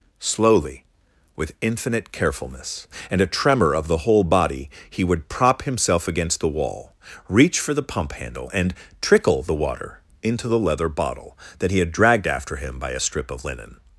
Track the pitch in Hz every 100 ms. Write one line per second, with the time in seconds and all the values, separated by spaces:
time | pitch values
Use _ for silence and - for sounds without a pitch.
0 | _ _ - - 110 104 73 65 _ _
1 | _ _ _ - 80 - 113 113 127 117
2 | - - 82 - 65 65 - - - -
3 | - 92 95 - 147 135 82 76 80 82
4 | 107 107 87 92 76 69 67 - - -
5 | 90 85 - - 127 - 147 123 - 87
6 | - 85 82 - 82 76 67 50 - _
7 | - - - 95 165 - - 147 - -
8 | 76 - 60 60 62 98 90 - - -
9 | - 214 - 85 78 78 69 64 - -
10 | _ _ 110 117 120 117 92 76 80 73
11 | 71 - - _ - - 95 95 85 82
12 | 110 120 85 65 - 67 69 64 65 65
13 | - 76 71 65 73 60 53 58 _